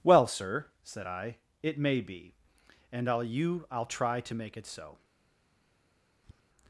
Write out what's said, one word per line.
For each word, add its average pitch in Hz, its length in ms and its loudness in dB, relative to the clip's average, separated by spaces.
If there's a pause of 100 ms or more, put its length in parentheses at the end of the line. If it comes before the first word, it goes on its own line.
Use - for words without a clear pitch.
"Well, 165 220 10
sir," 107 400 -6 (180)
said 98 240 -12
I, 92 340 -8 (220)
"it 156 160 -4
may 139 220 2
be; 90 380 -12 (560)
and 123 160 -2
I'll 120 160 0
you 160 460 -2
I'll 120 180 -4
try 123 320 -2
to 117 140 -10
make 110 200 -8
it 110 120 -14
so." - 320 -16 (1700)